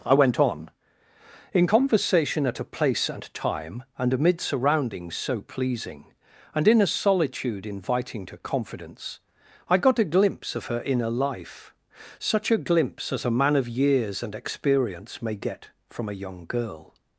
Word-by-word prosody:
I 135 - +5
went 135 -4 +5
on: - - +1 0.8
"In 175 -1 +4
conversation 190 - +3
at 125 - -2
a - - -4
place - - 0
and - - -9
time 80 +11 -4
and 125 0 +1
amid 165 +6 +3
surroundings 130 - 0
so - - -2
pleasing, 125 - -5 0.4
and 155 +3 +1
in 220 -1 +8
a - - +2
solitude 135 - 0
inviting 105 0 -4
to - - -13
confidence, - - -6 0.5
I 180 +2 +5
got 260 +5 +4
a 225 - +4
glimpse 190 +4 +1
of - - -5
her 120 -1 -3
inner 125 -4 0
life. 135 +3 -4 0.5
Such 215 +1 0
a 225 - +6
glimpse 170 -7 0
as 125 - -3
a 120 - 0
man 140 +5 +3
of 130 -4 +1
years 125 -5 +1
and 110 -3 -6
experience 120 - -2
may 110 -2 -3
get 100 - -7 0.2
from 115 -3 -7
a 100 -1 -7
young 95 -3 -10
girl!" 105 -7 -5
130 Hz, 160 wpm, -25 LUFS, 110-155 Hz, 0.8 s, in